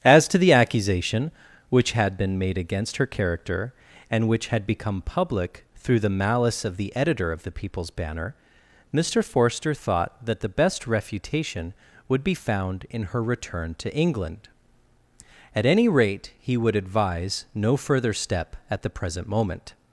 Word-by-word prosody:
As 155 0 +11
to 195 - +5
the 185 -1 +8
accusation 110 - +3 0.4
which 125 -1 +5
had 100 -4 +1
been 95 -1 -1
made 95 0 -1
against 95 +4 -3
her 140 - +3
character, 100 +3 -3 0.4
and 115 0 +2
which 115 +1 +1
had 115 -4 -1
become 105 -3 -3
public 120 - -3 0.2
through 125 -2 +4
the 105 -1 +1
malice 115 +5 +1
of 100 -4 -5
the 100 +2 -6
editor 125 - +1
of 80 +1 -10
The 100 - -8
People's 90 0 -8
Banner, 80 -2 -7 0.6
Mister 160 +8 +3
Forster 120 - +1
thought 85 +1 -2
that 115 -1 -2
the 110 - -4
best 135 - +1
refutation 110 - -3 0.3
would 130 0 +1
be 190 - +2
found 95 - -3
in 115 -2 -5
her 115 +4 -3
return 85 -9 -4
to 80 - -7
England. 150 - -1 1.1
At 105 - 0
any 230 +6 +7
rate 110 - +2
he 125 +1 -1
would 115 -2 +2
advise 95 -2 -1
no 110 +5 +2
further 130 -5 +1
step - - -3 0.2
at - - -3
the - - -2
present - - -7
moment. 105 -2 -2
110 Hz, 165 wpm, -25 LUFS, 95-125 Hz, 1.1 s, As